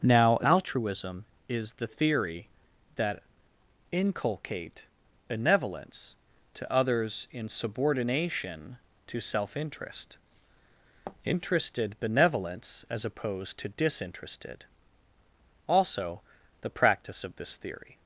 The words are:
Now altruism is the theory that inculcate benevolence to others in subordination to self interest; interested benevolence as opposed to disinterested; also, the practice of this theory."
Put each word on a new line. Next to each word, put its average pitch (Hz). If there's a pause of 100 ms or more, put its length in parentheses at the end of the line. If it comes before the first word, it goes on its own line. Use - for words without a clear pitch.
Now 117
altruism 107 (220)
is 113
the 117
theory 107 (480)
that 101 (720)
inculcate 123 (420)
benevolence 117 (400)
to -
others 120
in 113
subordination 120 (300)
to 120
self 104
interest; - (1040)
interested 160
benevolence 113
as 117
opposed 95
to 104
disinterested; - (1000)
also, 98 (400)
the 117
practice -
of 92
this -
theory." -